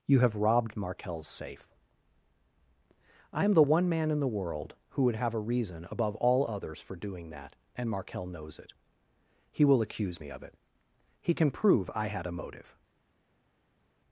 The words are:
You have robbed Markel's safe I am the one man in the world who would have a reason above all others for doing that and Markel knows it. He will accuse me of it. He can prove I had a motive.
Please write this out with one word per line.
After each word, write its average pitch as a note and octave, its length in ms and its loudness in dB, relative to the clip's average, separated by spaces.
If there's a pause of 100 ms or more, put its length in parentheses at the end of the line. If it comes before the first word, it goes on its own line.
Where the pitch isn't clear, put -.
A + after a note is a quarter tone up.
You C#3 120 6
have A#2 160 4
robbed A2+ 400 2
Markel's F2+ 520 -6
safe - 400 -8 (1600)
I D#3+ 140 0
am G#3 100 4
the E3 80 8
one D#3 280 6
man D#3+ 220 0
in D3+ 100 0
the C#3 80 0
world F2 480 -4 (140)
who - 140 -2
would A#2+ 120 2
have A2+ 180 -2
a A2+ 60 -2
reason G#2 500 -2
above G#2+ 260 -2
all B2+ 320 2
others F2+ 320 -8
for - 160 -12
doing F2 340 -8
that C#2 260 -12 (200)
and A#2+ 140 -4
Markel G2 360 -6
knows D#2 320 -10
it. - 140 -18 (800)
He D3+ 120 2
will C#3 180 6
accuse G2 400 -4
me D2 100 -10
of C2+ 140 -12
it. - 120 -16 (680)
He E3+ 120 0
can D3+ 160 4
prove C3 460 2
I A2 120 -2
had G2 200 -6
a F2 40 -4
motive. - 460 -10 (1300)